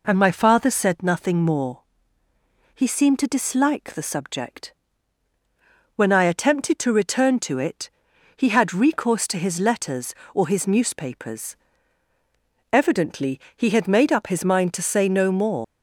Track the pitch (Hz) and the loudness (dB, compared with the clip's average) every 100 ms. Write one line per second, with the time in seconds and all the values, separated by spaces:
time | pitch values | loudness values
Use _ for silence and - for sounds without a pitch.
0 | - 190 190 - 220 233 262 - 196 170 | 0 2 2 4 4 4 2 0 -2 0
1 | 180 175 - 175 165 151 131 123 _ _ | -2 -2 0 0 2 0 -4 -8 _ _
2 | _ _ _ _ _ _ _ _ 262 - | _ _ _ _ _ _ _ _ -2 2
3 | 285 269 294 262 - 254 285 285 - - | 2 2 0 -2 -2 0 0 0 -6 -10
4 | - 147 139 - 120 - - _ _ _ | -6 -8 -6 -10 -10 -12 -20 _ _ _
5 | _ _ _ _ _ _ _ _ _ - | _ _ _ _ _ _ _ _ _ 0
6 | 202 196 180 180 277 294 - 311 247 214 | 4 4 4 2 0 0 0 -2 2 0
7 | 190 - 262 254 - 131 143 - - _ | 0 0 2 0 -2 -4 -4 -8 -16 _
8 | _ _ _ _ 262 220 208 175 277 - | _ _ _ _ 2 2 0 2 0 2
9 | 233 226 - 180 185 170 208 233 - 127 | -2 -2 -2 -4 -4 -2 -2 -2 -6 -8
10 | 123 - - - 160 190 - 208 233 - | -8 -16 -8 -4 -2 -2 0 0 0 -6
11 | 135 120 120 110 - - _ _ _ _ | -10 -10 -12 -10 -12 -16 _ _ _ _
12 | _ _ _ _ _ _ _ 247 311 233 | _ _ _ _ _ _ _ 2 2 0
13 | 160 - 135 135 - _ 233 220 196 202 | -2 -4 -6 -6 -14 _ 0 0 2 2
14 | 285 247 - 180 185 185 180 180 - 208 | 4 0 -2 -2 2 2 0 -2 -2 0
15 | 196 190 190 190 214 156 113 _ | 0 2 0 0 -2 -4 -8 _